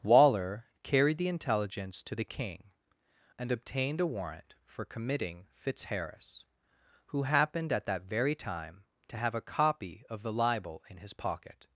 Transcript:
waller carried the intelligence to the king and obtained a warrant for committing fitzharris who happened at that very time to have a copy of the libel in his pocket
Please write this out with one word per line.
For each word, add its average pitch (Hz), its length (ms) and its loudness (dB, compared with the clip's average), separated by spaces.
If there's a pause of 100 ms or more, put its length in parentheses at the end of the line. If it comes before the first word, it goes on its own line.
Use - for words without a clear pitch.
waller 110 600 6 (180)
carried 143 340 4
the 175 100 -2
intelligence 107 760 -2
to - 120 -6
the 110 80 -2
king - 480 -8 (680)
and 123 140 -4
obtained 135 500 -2
a 180 40 2
warrant 90 500 -6 (100)
for - 180 -8
committing 113 720 -4
fitzharris - 920 -6 (640)
who 143 160 -2
happened 151 480 2
at 113 140 0
that 92 180 -2
very 113 300 0
time 87 500 -8 (260)
to 113 80 -8
have 113 180 0
a 117 60 -2
copy 117 680 0
of 107 140 -8
the 110 100 -2
libel 113 560 0
in 92 80 -14
his 98 160 -10
pocket - 600 -6